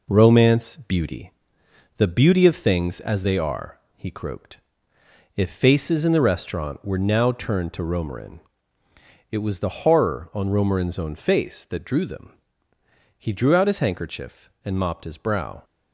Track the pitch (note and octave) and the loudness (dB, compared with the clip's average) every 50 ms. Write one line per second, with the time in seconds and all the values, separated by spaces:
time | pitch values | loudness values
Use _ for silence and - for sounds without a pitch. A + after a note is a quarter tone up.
0 | _ - G2+ G#2 A2 A#2 A#2 A#2 A#2 A#2 A#2 A2+ - - - - - _ F#2+ F2 | _ 2 4 6 8 8 8 8 6 6 4 2 0 -6 -14 -14 -6 _ -2 -2
1 | D#2+ C#2+ C2 A1+ - - _ _ _ _ _ _ _ _ _ _ _ _ _ _ | -2 -2 -6 -12 -12 -16 _ _ _ _ _ _ _ _ _ _ _ _ _ _
2 | A2 F2 E2+ B2 C3 E3+ F#3 F#3 F3+ F3 D#3 - - A2+ F#2 F2 F2 F2 F2 - | -2 0 2 4 4 6 6 6 6 4 4 4 0 2 2 2 0 -2 -4 -6
3 | - - A2 G2 F#2 G2+ F#2+ F#2 D#2+ D2+ B1+ G1+ G1+ - - _ _ _ _ _ | -6 -4 -4 -2 0 -2 0 0 -2 -4 -4 -6 -10 -14 -18 _ _ _ _ _
4 | - F#2 - - - D2+ B1 - _ _ - _ _ _ _ _ _ _ _ _ | -12 -12 -12 -8 -10 -10 -10 -10 _ _ -20 _ _ _ _ _ _ _ _ _
5 | _ _ _ _ _ _ _ - F#2 F2 - - - B2+ C#3+ C#3 - - E3 D#3 | _ _ _ _ _ _ _ -4 -4 -4 -4 2 4 4 4 4 2 -2 -2 0
6 | D#3 E3 E3 D#3+ C3+ G#2 F2+ - - - - F2 D2+ D2 C2+ - - G2 F#2+ F#2 | 0 2 2 4 2 2 2 0 -4 -8 -8 -6 -6 -6 -8 -10 -6 -4 -2 -2
7 | F#2+ G2+ G#2+ A2 A#2+ B2+ B2 - - - G#2+ F#2 F2 E2 - - F2 E2 F2 F2 | 0 0 2 2 2 0 -2 -4 -6 -4 -4 -4 -4 -6 -6 -6 -4 -4 -4 -4
8 | D#2+ D2 B1+ A1+ G#1+ G1+ - D#2+ _ _ _ _ _ _ _ _ _ _ _ _ | -4 -6 -10 -12 -14 -16 -18 -20 _ _ _ _ _ _ _ _ _ _ _ _
9 | _ _ _ _ _ _ - G#2+ G#2 G#2+ G2+ - - F#2+ - - - D#3 E3 D#3+ | _ _ _ _ _ _ -6 -4 -4 -4 -4 -2 -4 -6 -6 0 2 4 4 4
10 | A#2+ E2+ C#2 B1+ E2 - - G#2 G2 G2 G2+ G2+ G2+ G2+ G2 F#2 F2+ F2+ E2+ - | 4 2 -2 -6 -10 -10 -6 -4 -2 0 2 2 2 2 0 0 -2 -2 -4 -6
11 | E2+ D#2 D2 - - - G3 D3+ - - - - - _ F2+ E2+ E2 - B2 D#3 | -6 -6 -8 -6 -2 0 0 0 -2 -4 -12 -16 -12 _ -10 -10 -6 -4 -4 -4
12 | F#3 A#2+ D2 - - - _ _ _ _ _ _ _ _ _ _ _ _ _ _ | -4 -6 -10 -16 -16 -20 _ _ _ _ _ _ _ _ _ _ _ _ _ _
13 | _ _ _ _ _ A2+ G2+ - A#2+ C3+ E3 F3+ G3 G3+ G3 - D3 G#2 E2+ - | _ _ _ _ _ -8 -4 0 2 2 4 4 2 0 0 0 -2 -2 -2 -4
14 | E2+ D#2+ - - C2+ - _ _ _ _ _ _ _ G2+ F#2+ F#2+ F#2+ F2 E2 - | -8 -10 -10 -14 -14 -14 _ _ _ _ _ _ _ -6 -4 -2 -2 -2 -4 -6
15 | - E2 D2+ - _ A2 G#2+ F#2+ D2 G#1+ G1+ - _ _ _ _ _ _ | -10 -14 -14 -8 _ -4 -4 -4 -4 -8 -12 -16 _ _ _ _ _ _